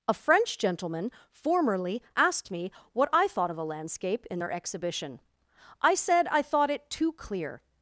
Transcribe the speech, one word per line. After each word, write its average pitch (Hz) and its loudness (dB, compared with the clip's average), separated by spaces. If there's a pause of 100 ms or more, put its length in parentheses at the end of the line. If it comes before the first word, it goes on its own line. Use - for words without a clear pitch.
A 220 2
French 381 2
gentleman 175 -2 (200)
formerly 226 0 (160)
asked 339 0
me 175 -6 (220)
what 262 2
I 359 4
thought 180 0
of 160 -6
a 160 -4
landscape 160 -4
in 175 -4
their 170 -4
Exhibition. 170 -6 (640)
I 339 4
said 349 2
I 302 2
thought 294 0
it - -6
too 320 -2
clear. 160 -8 (200)